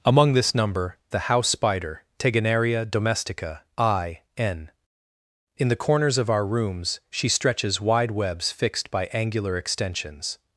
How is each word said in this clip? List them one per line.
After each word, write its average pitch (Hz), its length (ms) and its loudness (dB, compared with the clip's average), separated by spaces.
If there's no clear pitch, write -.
Among 143 300 6
this 127 220 2
number 92 420 0
the - 200 -4
House 123 180 2
Spider 90 580 -2
(Tegenaria 113 720 0
domestica, 104 720 -4
I 95 460 0
N.). 87 320 -4
In 127 120 2
the 117 80 2
corners 147 420 2
of 113 100 0
our 107 160 2
rooms, 98 540 -2
she - 200 -4
stretches 107 520 0
wide 113 300 2
webs 95 400 -2
fixed - 400 -4
by 92 220 -2
angular 107 440 -2
extensions. 85 840 -6